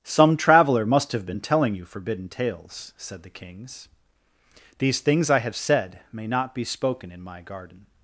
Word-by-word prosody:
"Some 155 +1 +4
traveler 150 -8 +5
must 140 +5 +1
have 115 -6 -5
been 90 +3 -9
telling 135 0 0
you 90 -2 -14
forbidden 95 +1 -9
tales," 115 -4 -8
said - - -14
the - - -21
kings. 95 +8 -17 0.9
"These 135 -1 0
things 150 +3 +1
I 135 -2 +5
have 115 -3 -8
said 95 -11 -1
may 110 -1 -12
not 130 +3 -3
be 120 -2 -6
spoken 125 -6 -5
in 90 0 -18
my 90 -1 -16
garden." 90 +1 -17
115 Hz, 180 wpm, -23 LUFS, 95-135 Hz, 0.9 s, traveler